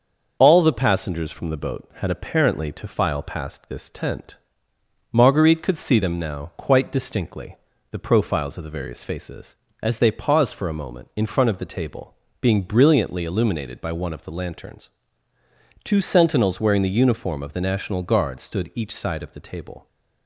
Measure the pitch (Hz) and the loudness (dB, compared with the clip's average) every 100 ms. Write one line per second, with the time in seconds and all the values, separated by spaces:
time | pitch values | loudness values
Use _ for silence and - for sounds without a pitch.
0 | _ _ _ _ 135 175 160 127 123 95 | _ _ _ _ 8 8 6 4 2 2
1 | - 82 80 - 85 76 73 58 - - | 0 -4 -4 -4 -6 -4 -4 -6 -12 -6
2 | 90 87 - 160 139 - 78 - - - | -4 -4 -2 0 0 0 -6 -8 -10 -2
3 | 90 71 - 80 69 - _ 73 - - | -2 -2 -6 -8 -8 -12 _ -12 -12 -8
4 | 147 82 - - _ _ _ _ _ _ | -6 -6 -10 -20 _ _ _ _ _ _
5 | _ 117 123 143 156 160 - 170 - 117 | _ 4 6 6 4 4 0 -4 2 2
6 | 90 85 80 73 76 - - 135 - 135 | 2 -2 -4 -6 -8 -10 2 2 2 -4
7 | - 107 82 - 62 - _ _ _ - | -4 -6 -6 -10 -14 -16 _ _ _ -12
8 | - 113 - 90 73 85 78 76 64 60 | 2 2 4 -2 -2 -6 -8 -8 -8 -10
9 | - 87 - 52 - - _ _ 110 110 | -8 -10 -10 -16 -18 -20 _ _ -4 2
10 | 117 - - 156 139 - 90 78 67 60 | 2 2 0 2 2 -2 -6 -6 -8 -12
11 | - - 110 - 123 92 92 - 78 - | -10 -4 -2 2 0 0 -6 -6 -8 -8
12 | - _ _ _ 123 104 90 107 147 147 | -16 _ _ _ 2 2 2 4 6 6
13 | 78 90 82 95 117 80 65 64 82 85 | 0 -4 -4 0 0 -2 -6 -8 -6 -4
14 | 87 78 - 85 90 80 - 78 - _ | -4 -6 -8 -6 -6 -8 -14 -18 -20 _
15 | _ _ _ _ _ _ _ _ - 202 | _ _ _ _ _ _ _ _ -2 0
16 | - 185 165 139 98 - 107 101 95 101 | 4 4 4 4 0 0 2 2 2 2
17 | 127 113 92 73 71 90 92 98 - 92 | 2 2 -4 -6 -6 -4 -2 -4 -4 -6
18 | 87 110 73 65 - 101 85 - 107 - | 0 0 0 -6 -8 -6 -6 -8 -8 -6
19 | 98 80 73 - - 90 - - _ _ | -6 -6 -8 -14 -12 -12 -12 -16 _ _
20 | _ _ | _ _